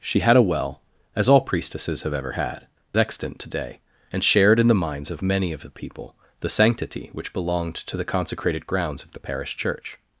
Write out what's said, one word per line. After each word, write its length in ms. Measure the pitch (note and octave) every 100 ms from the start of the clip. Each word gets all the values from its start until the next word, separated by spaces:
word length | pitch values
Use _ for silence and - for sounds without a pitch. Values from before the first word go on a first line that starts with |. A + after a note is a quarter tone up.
She 180 | - G2+
had 160 | G2+
a 60 | B2+
well, 400 | G2+ D2+ C2+ - _ _ _
as 140 | - G#2
all 120 | C#3
priestesses 600 | C#3 E2+ - - - D2+
have 120 | D#2
ever 180 | C#2+ C2
had, 340 | - C#2 - _ _ _ G#2+
extant 420 | A2 - D2+ -
to 100 | D#2+
day, 320 | D#2+ C2 - _ _ _
and 100 | F#2+
shared 380 | - G#2 G2 A2+
in 80 | A#2
the 60 |
minds 360 | G#2 E2+ C#2+ D2
of 120 | D#2+
many 300 | F#2 F#2+ F#2
of 100 | D#2
the 80 | C#2+
people 440 | - - - A#1 _ _ _
the 80 | -
sanctity 640 | - A2 A#2 - - -
which 200 | - -
belonged 420 | G2+ F2 F2 E2+
to 220 | - - F2+
the 80 |
consecrated 640 | F#2 F#2 F2 - F2+ D#2 -
grounds 360 | F#2+ E2 D2
of 100 | -
the 80 | -
parish 360 | - C#2 C#2 -
church. 420 | G#2 - - - _ _